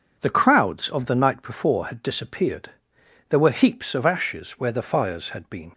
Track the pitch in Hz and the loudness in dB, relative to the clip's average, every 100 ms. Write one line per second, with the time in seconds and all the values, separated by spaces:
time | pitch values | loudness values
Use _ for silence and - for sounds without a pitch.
0 | _ _ 85 - - 277 104 76 - 156 | _ _ -2 4 6 6 4 -2 -4 -4
1 | 135 123 135 - - - 170 104 82 120 | 0 4 4 2 -12 -2 0 0 -2 -6
2 | 135 - - - 170 80 - _ _ _ | -6 -6 -8 -4 -4 -4 -12 _ _ _
3 | _ _ _ 143 151 127 254 - - 135 | _ _ _ 4 4 4 2 2 -6 0
4 | 147 180 - 78 - - 123 117 - 156 | 0 0 -6 -8 -14 -6 -4 -4 -2 0
5 | 101 85 - 107 - 95 82 | 0 -4 -8 -12 -12 -14 -12